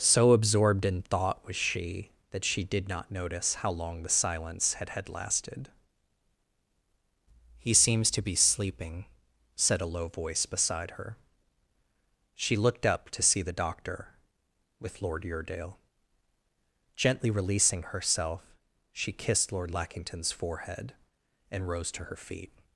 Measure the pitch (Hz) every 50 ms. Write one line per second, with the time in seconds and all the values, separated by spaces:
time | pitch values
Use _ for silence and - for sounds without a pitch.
0 | - - - 123 117 123 120 110 110 104 107 104 107 107 101 98 98 101 92 90
1 | - - 98 92 92 95 - - - - 90 - - - - 92 87 87 90 95
2 | 92 - _ _ _ _ - 95 - - - 104 95 92 - 101 92 95 92 82
3 | - - 101 92 90 85 87 87 - - - - - 104 87 82 82 82 85 85
4 | 82 85 - - - 92 85 80 80 82 80 85 - - - - - - - -
5 | 101 - 87 87 95 - - - - - - - 135 - _ _ _ _ _ _
6 | _ _ _ _ _ _ _ _ _ _ _ _ _ _ _ _ _ _ _ _
7 | _ _ _ _ _ _ - - _ - - - - 120 107 - - 120 113 113
8 | 110 - - - 104 104 87 - - - - - 104 95 90 - 87 82 82 90
9 | 101 - - _ _ _ _ _ _ _ _ - - - 107 87 95 85 85 87
10 | 85 82 - - 82 80 80 - - - 92 - - - 90 82 87 - - -
11 | - - 113 - _ _ _ _ _ _ _ _ _ _ _ _ _ _ _ _
12 | _ _ _ _ _ _ _ - - - 117 104 107 123 117 - - 110 90 -
13 | - - - - - - - 101 87 90 85 - 87 82 82 - - 92 90 -
14 | - - - _ _ _ _ _ _ _ _ _ _ _ _ _ - 113 - -
15 | 98 87 80 80 80 90 82 80 80 - 92 85 82 92 101 _ _ _ _ _
16 | _ _ _ _ _ _ _ _ _ _ _ _ _ _ _ _ _ _ _ -
17 | - 131 131 - - 117 107 104 92 95 98 101 - - - 87 82 - - 92
18 | - - - - 82 80 82 82 - - - _ _ _ _ _ _ _ _ -
19 | - - 101 - - - 110 - - - 104 92 90 85 82 87 85 - - -
20 | 87 - - 87 82 - - - - 85 82 - - - 90 - 110 123 - _
21 | _ _ _ _ _ _ _ _ _ _ - 95 92 87 87 85 82 - - -
22 | 87 - - - - - 95 90 90 - _ - _ _ _